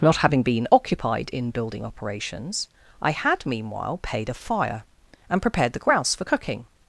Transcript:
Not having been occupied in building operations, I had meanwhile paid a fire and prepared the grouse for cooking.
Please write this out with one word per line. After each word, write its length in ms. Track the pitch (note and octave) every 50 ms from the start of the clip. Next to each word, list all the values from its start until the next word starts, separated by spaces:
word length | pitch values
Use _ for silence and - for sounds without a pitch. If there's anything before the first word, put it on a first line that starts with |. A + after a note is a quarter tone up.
Not 160 | D#3 D#3 D#3+
having 240 | - - C#3+ D3 C3
been 260 | A#2 C3+ A#2+ A2+ A#2+ -
occupied 600 | A#3+ C4 - - - - - A#2 A2+ A2+ A#2+ -
in 180 | - C3 B2 A#2+
building 320 | - A#2+ A2+ A2 G#2+ G#2+ A2
operations, 840 | A2+ - - A2 G#2 G2+ G#2 - - - - A#2 E3+ G#3+ - - _ _ _ - - - -
I 100 | - D3+
had 340 | D3+ - - C#4+ F4 - -
meanwhile 520 | C#3+ B2 A2 A2 A2 G2+ G2+ F2+ G#2+ D3+ F3+
paid 260 | - - - A2 A2 B2+
a 60 | B2
fire 500 | - - - A#3 G#3 D3 A2 A#2 A2 - _ _ _ _ _ - _ _ -
and 100 | F3 F#3+
prepared 320 | - D3 - F3 C3+ B2
the 60 | - C#3+
grouse 360 | - - - E3 B2+ - -
for 100 | -
cooking. 440 | F#3 - D4+ - - - A#2 G#2 B2 _ _ _ _